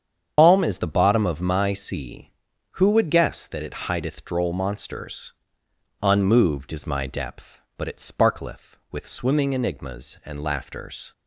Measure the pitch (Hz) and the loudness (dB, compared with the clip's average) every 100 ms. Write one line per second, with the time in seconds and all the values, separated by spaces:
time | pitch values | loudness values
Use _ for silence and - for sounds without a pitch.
0 | _ _ _ - 165 190 147 90 82 92 | _ _ _ 6 8 8 4 0 -2 4
1 | 95 110 98 80 90 92 101 98 - 87 | 4 4 2 0 0 2 0 0 -4 -4
2 | 64 57 - _ _ _ _ - 196 214 | -8 -12 -18 _ _ _ _ 2 4 4
3 | 175 165 139 - - 78 76 - - 87 | 2 2 2 -2 -8 -8 -8 -8 -4 -2
4 | 76 - - 85 87 90 95 104 - 67 | -4 -8 -4 0 0 0 -2 -4 -8 -10
5 | 98 - - _ _ _ _ _ _ _ | -8 -10 -10 _ _ _ _ _ _ _
6 | 104 101 98 120 92 71 - 76 - 69 | 2 2 4 4 4 0 -6 -8 -4 -4
7 | 67 71 64 - - - _ - 76 - | -4 -6 -8 -10 -20 -20 _ -10 -8 -4
8 | - - 113 - 64 - - _ _ - | -6 2 2 2 -10 -12 -20 _ _ -10
9 | - - 123 147 139 131 110 76 69 60 | -6 -2 0 0 0 -2 -4 -4 -10 -8
10 | - - - 73 76 69 - 57 52 - | -8 -10 -10 -6 -4 -4 -6 -14 -10 -8
11 | - _ | -8 _